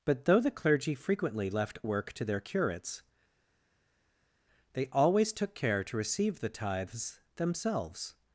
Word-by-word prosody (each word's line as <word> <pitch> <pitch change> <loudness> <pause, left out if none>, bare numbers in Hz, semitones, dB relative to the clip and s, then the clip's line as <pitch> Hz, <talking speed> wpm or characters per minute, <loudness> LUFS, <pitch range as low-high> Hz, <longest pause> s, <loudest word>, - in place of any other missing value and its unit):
But 140 -2 +1
though 180 +5 +8
the 280 +4 +2
clergy 150 - +2
frequently 145 - -1
left 105 +1 -3
work 105 -2 -3
to 120 - -5
their 105 -2 -1
curates, 100 - -2 1.7
they 130 0 -2
always 205 +10 +5
took 205 -1 -4
care 110 -8 +1
to 110 - -7
receive 170 - 0
the 115 - -3
tithes 105 +2 -5 0.2
themselves. 175 +6 -2
135 Hz, 135 wpm, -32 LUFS, 105-175 Hz, 1.7 s, though